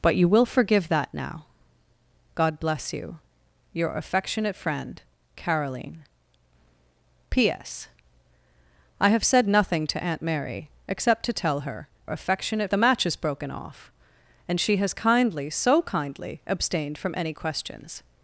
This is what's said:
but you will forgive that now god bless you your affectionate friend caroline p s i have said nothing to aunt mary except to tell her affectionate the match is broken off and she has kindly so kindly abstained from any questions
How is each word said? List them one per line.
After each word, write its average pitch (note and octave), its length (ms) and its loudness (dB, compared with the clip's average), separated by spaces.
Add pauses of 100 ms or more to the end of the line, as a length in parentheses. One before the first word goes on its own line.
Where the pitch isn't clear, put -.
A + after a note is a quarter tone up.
but F3 140 4
you F3 120 4
will A3 180 6
forgive G#3 440 2
that D3+ 240 0
now D3 320 -8 (880)
god D#3+ 240 0
bless D#3 340 -4
you - 240 -8 (540)
your E3 240 -2
affectionate G3+ 600 -2
friend C3+ 460 -6 (340)
caroline D3+ 720 -4 (1200)
p A#3 200 4
s - 380 -8 (1120)
i G3+ 100 6
have G#3+ 140 4
said B3 240 6
nothing F#3+ 400 2
to - 160 -6
aunt E3 180 -4
mary D3 480 -4 (180)
except - 380 2
to A#3+ 80 -2
tell D3 280 0
her B2 260 -8 (240)
affectionate F#3+ 600 -2
the G3 60 2
match A#3 280 4
is E3 120 -2
broken C#3+ 340 -4
off - 400 -12 (560)
and E3+ 140 0
she G#3 160 2
has G3 160 0
kindly A3+ 560 2
so C4+ 320 4
kindly C#3+ 680 -4
abstained D3+ 520 -2
from F3+ 160 -4
any D#3+ 180 -2
questions - 680 -8 (220)